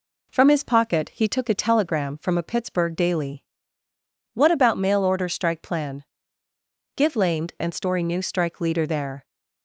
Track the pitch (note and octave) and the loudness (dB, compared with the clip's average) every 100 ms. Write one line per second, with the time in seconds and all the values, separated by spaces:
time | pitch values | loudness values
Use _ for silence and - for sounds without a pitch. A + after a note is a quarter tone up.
0 | _ _ _ - C#4 D4 - A#3 A3+ D#3+ | _ _ _ 2 4 4 2 0 2 -2
1 | - - A3 - B3 G3+ - G#3 F3+ D#3 | -4 -2 -2 -2 -2 -2 2 0 2 -2
2 | C#3+ D3+ - F3 E3+ A#3 - - E3+ E3 | -4 -4 -2 -2 -2 -4 -2 -2 -2 0
3 | F3 E3+ C#3 C#3 _ _ _ _ _ _ | 0 0 -4 -10 _ _ _ _ _ _
4 | _ _ _ - D4+ D4+ B3 G3 F#3+ G3+ | _ _ _ 2 2 4 2 2 0 2
5 | F#3+ F#3 F3+ - F3 E3 - E3+ D3 C#3 | 2 0 -2 -2 -2 -4 -6 -4 -4 -8
6 | - _ _ _ _ _ _ _ _ - | -14 _ _ _ _ _ _ _ _ -2
7 | D4+ A3+ F#3 D#3+ E3 _ E3+ - F#3 F3+ | 0 2 0 0 -4 _ -6 -4 -2 -2
8 | E3+ F3 F#3 - E3+ _ E3 E3 D#3 D#3 | -2 -2 -4 -2 -2 _ 0 0 0 -2
9 | C#3 C3+ _ _ _ _ | -4 -8 _ _ _ _